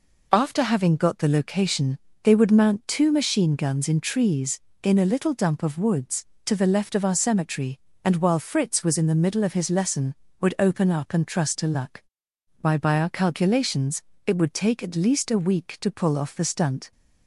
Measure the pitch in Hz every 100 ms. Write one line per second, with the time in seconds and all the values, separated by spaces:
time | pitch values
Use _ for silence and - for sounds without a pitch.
0 | _ _ _ 202 277 - 233 220 180 156
1 | 170 - 151 147 - 190 190 - 135 135
2 | - _ 220 214 220 214 214 202 - -
3 | 302 302 - - 165 147 143 139 135 156
4 | - 262 226 143 135 - - _ 196 196
5 | 185 254 320 277 175 151 160 151 220 160
6 | 127 - - - - 190 190 202 208 208
7 | 190 180 247 208 160 - 131 135 - -
8 | 190 170 175 165 - 320 269 - 175 156
9 | 160 160 175 214 202 180 170 180 185 147
10 | 135 - - _ 185 - 196 180 185 165
11 | 139 170 156 - 151 - 160 143 127 -
12 | _ _ _ _ _ _ 156 156 151 151
13 | 165 - 185 151 180 247 254 143 135 -
14 | - - - 175 165 - 202 240 185 170
15 | 202 285 - 220 170 185 - - 214 -
16 | 170 143 143 - 170 - 151 131 - _
17 | _ _